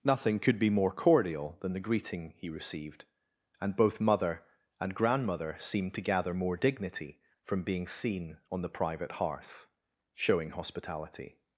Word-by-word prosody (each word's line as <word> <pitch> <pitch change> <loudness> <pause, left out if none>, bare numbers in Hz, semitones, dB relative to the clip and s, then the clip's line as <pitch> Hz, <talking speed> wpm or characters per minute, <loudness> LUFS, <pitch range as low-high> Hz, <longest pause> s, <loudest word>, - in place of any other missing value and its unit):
Nothing 135 -6 +3
could 130 +4 +4
be 110 - +4
more 100 -2 +4
cordial 85 - +4
than 95 -1 -3
the 95 - -3
greeting 95 -6 -3
he 90 - -8
received, 75 -1 -7 0.6
and 95 0 -2
both 105 -1 +4
mother 90 -6 +3 0.4
and 95 0 -3
grandmother 110 - +1
seemed 95 -2 -1
to 110 - -4
gather 90 -3 +1
more 90 0 -1
dignity 90 - -1 0.2
from 100 -2 -2
being 90 -1 -3
seen 90 -8 -2
on 90 0 -3
the 90 - -4
private 80 -3 -3
hearth, - - -5 0.5
showing 80 -2 +2
hospitality. - - -8
95 Hz, 150 wpm, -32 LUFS, 85-105 Hz, 0.6 s, could